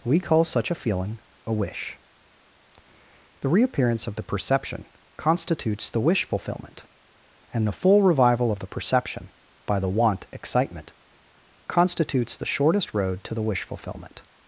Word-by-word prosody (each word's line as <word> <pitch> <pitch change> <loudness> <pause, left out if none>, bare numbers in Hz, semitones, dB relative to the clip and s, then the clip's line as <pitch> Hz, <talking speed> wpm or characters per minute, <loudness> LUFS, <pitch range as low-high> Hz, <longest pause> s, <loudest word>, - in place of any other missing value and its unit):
We 135 +7 +3
call 160 -2 +3
such 165 - +2
a - - 0
feeling 105 - -4 0.3
a 115 - -3
wish; 105 -2 -5 1.4
the 135 - -1
reappearance 135 - +2
of 110 - -6
the 110 - -6
perception 100 +8 -1 0.3
constitutes 155 - 0
the 115 - -2
wish 165 +10 +2
fulfillment, - - -7 0.7
and 110 -2 0
the - - 0
full 195 - +5
revival 125 - +4
of 105 -2 -2
the - - -8
perception - - -1 0.4
by 100 -2 0
the 95 - -2
want 105 -1 +1
excitement - - -2 0.7
constitutes 170 -8 +2
the - - -8
shortest 160 - +2
road 95 -1 -2
to 115 - -6
the 110 - -3
wish 110 -3 -2
fulfillment. - - -12
120 Hz, 145 wpm, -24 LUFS, 105-165 Hz, 1.4 s, full